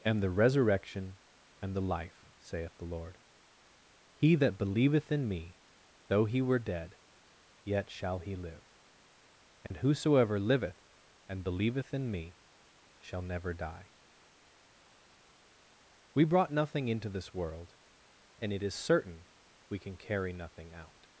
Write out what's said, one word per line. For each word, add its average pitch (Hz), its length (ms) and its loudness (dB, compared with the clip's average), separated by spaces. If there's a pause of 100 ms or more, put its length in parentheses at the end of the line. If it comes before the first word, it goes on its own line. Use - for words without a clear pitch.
am 110 160 2
the 95 120 2
resurrection 101 840 4 (440)
and 95 140 -4
the 98 60 0
life, 92 560 -4
saith 82 420 -8
the 85 100 -10
Lord: 82 320 -10 (920)
he 156 200 4
that 135 240 4
believeth 123 540 2
in 143 160 0
Me, 87 340 -6 (460)
though 104 180 4
he 120 160 0
were 127 160 2
dead, 104 400 -6 (680)
yet 101 240 0
shall 92 300 -6
he 95 180 -8
live: 85 280 -12 (1000)
and - 140 -10
whosoever 131 640 4
liveth 107 500 0 (380)
and 95 160 -6
believeth 104 500 -2
in 135 160 -4
Me 87 320 -8 (560)
shall - 240 -10
never 87 320 -4
die.... 85 380 -10 (2250)
We 139 80 6
brought 170 280 2
nothing 147 360 -2
into 110 240 -2
this 95 200 -8
world, 85 440 -8 (640)
and 104 120 -4
it 101 120 -4
is 98 100 -4
certain 90 540 -2 (420)
we 104 80 -4
can 95 200 -10
carry 95 360 -4
nothing 85 400 -14
out. 82 340 -20 (120)